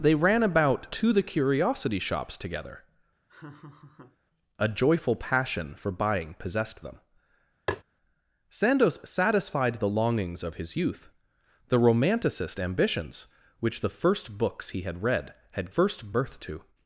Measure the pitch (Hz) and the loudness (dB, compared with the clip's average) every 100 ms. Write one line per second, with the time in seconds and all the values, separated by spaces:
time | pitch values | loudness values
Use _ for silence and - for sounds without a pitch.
0 | 147 156 175 233 220 165 147 120 - - | 4 4 4 4 4 4 4 2 -2 0
1 | 220 202 190 160 135 139 190 269 - 98 | 2 2 2 0 2 2 0 0 -2 -2
2 | - 82 64 - 90 80 73 - _ _ | -2 -4 -4 -8 -8 -8 -10 -16 _ _
3 | _ _ _ - 147 147 151 - 143 - | _ _ _ -20 -20 -18 -20 -20 -20 -20
4 | 135 _ _ _ _ - 107 107 131 165 | -20 _ _ _ _ -4 -2 2 2 4
5 | - 113 - 131 131 - 76 71 101 90 | 2 -2 0 -2 0 -6 -6 -6 -6 -2
6 | 107 98 80 - 92 101 113 - 76 - | 0 0 -4 -8 -6 -4 -4 -8 -14 -18
7 | _ _ _ _ _ _ - - _ _ | _ _ _ _ _ _ -8 -8 _ _
8 | _ _ _ _ _ - 214 269 208 - | _ _ _ _ _ 0 2 6 4 2
9 | - - 202 208 - 143 123 117 101 104 | -4 0 2 2 0 0 0 0 0 2
10 | 113 117 90 87 85 80 85 156 165 - | 2 0 -2 -6 -8 -6 -6 -2 -2 -4
11 | - _ _ _ _ _ _ 123 117 117 | -14 _ _ _ _ _ _ 4 6 6
12 | 147 233 151 - 82 - 90 92 214 - | 2 2 0 -2 -6 -4 -4 0 0 0
13 | 73 - - _ _ _ 113 - 101 - | -6 -12 -14 _ _ _ -4 -2 -4 0
14 | 170 202 - 101 113 - - 95 90 87 | 0 0 -4 -4 -4 -2 -8 -6 -6 -4
15 | 110 113 - - _ - 90 - 196 - | -2 -2 -6 -20 _ -8 -4 2 2 0
16 | 107 113 135 - - 78 _ _ | -4 -4 -4 -8 -12 -12 _ _